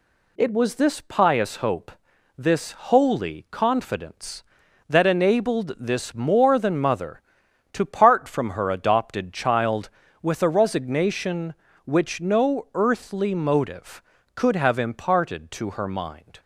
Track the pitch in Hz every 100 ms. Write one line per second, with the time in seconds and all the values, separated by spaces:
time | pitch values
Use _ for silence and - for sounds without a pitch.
0 | _ _ _ - 247 220 240 - 202 -
1 | - - 180 135 104 - 117 87 - -
2 | _ _ _ - 135 165 - - - 247
3 | 277 170 87 78 _ - 226 254 - 98
4 | 80 - - - _ _ _ _ _ 160
5 | 185 180 185 240 247 226 180 - 120 123
6 | - 113 131 214 262 262 202 156 139 110
7 | 82 - _ _ _ _ _ - 190 -
8 | 220 233 - - 113 95 95 95 107 110
9 | - 104 92 - 131 117 113 110 101 _
10 | _ _ 165 160 175 170 220 165 127 139
11 | 185 - 190 175 165 - _ _ - 160
12 | 170 - 175 214 269 277 - 175 220 240
13 | - 190 202 185 147 147 131 87 - -
14 | _ _ _ - 247 190 135 120 117 113
15 | - 185 170 85 80 - 107 101 98 95
16 | 85 76 _ -